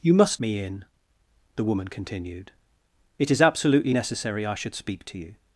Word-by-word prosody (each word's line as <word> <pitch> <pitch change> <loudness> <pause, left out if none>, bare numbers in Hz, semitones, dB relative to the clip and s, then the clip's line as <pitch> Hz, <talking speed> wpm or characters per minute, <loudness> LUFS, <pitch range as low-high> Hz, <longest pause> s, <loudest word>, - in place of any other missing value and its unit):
"You 170 0 +6
must 205 -6 +5
me 110 -4 -2
in," 95 0 -9 0.7
the 110 - -2
woman 95 -3 -1
continued; 95 -2 -10 0.7
"it 140 0 +1
is 140 - +4
absolutely 145 -4 +5
necessary 110 -3 -2
I 105 0 -3
should - - -7
speak 95 -4 -8
to - - -12
you." 90 +4 -14
105 Hz, 175 wpm, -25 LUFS, 95-135 Hz, 0.7 s, You